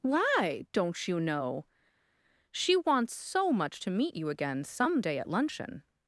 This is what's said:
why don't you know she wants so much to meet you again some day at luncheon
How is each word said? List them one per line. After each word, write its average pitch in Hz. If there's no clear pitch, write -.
why 269
don't 175
you 175
know 147
she -
wants 269
so 381
much 170
to 190
meet 233
you 156
again 139
some 320
day 151
at -
luncheon 226